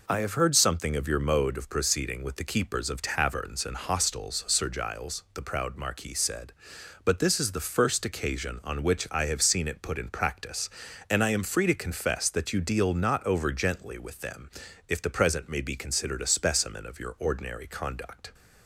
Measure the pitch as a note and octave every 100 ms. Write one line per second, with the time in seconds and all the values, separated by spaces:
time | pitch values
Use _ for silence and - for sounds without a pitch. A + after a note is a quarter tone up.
0 | - G2+ G#2 C#3 E3+ D3 G#2 E2 D#2 D2+
1 | C2+ D2 D2 D2+ C2+ C2 - C#2+ C2 C#2+
2 | B1+ B1 C2+ - - A2+ F#2 B1+ - C2
3 | - - D2 - - - - B1 - F#2+
4 | - A1+ G1+ - - - C2+ B1+ A1 A1
5 | C2 - _ - C#2 D2 B1+ C#2+ C2+ B1+
6 | - - - A#1 A#1+ - - - - -
7 | - F#2 F3+ - A2 F#2+ - - A#2+ -
8 | - - D#2 C2 C2+ A#1+ D2 D2 D#2 F#2
9 | - D#2+ D2+ D2 - F2+ D2+ - - -
10 | A#1 - - - - - - - - -
11 | - G#2 A2 G#2 F#2+ - F#3+ D3+ F2 -
12 | - C2 - E2+ - G2+ E2 G#2+ F#2+ F2
13 | G#2+ C#3 G2 F2+ D#2 C#2 F#2 F2 - A#1+
14 | A#1 - - - C2+ - - - - -
15 | - - G2 F2 C2 D2+ C2 C2 D2+ -
16 | D2 B1+ C2 - E2+ - A1+ G#1+ A1+ B1
17 | A#1+ - E2 C#2 B1+ A#1 - - C#2 C2
18 | - - - - - -